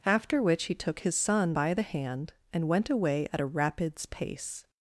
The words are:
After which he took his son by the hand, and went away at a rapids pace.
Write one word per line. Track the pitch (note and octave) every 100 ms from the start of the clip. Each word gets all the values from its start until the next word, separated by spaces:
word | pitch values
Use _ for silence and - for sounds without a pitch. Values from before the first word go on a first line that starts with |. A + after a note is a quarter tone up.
After | - A3 - D4
which | G3+ E3
he | -
took | F3 - D#3+
his | F#3
son | E3 - G#3+ F3
by | D3+ D3+
the | F3+
hand, | G#3 D3+ C3 C3 D#3 _ _
and | E3+ D#3+
went | F3 A3
away | B3+ E3+ C#3+ D3
at | D3+
a |
rapids | C#3 D3 D3 - E3 -
pace. | - - - - - - _ _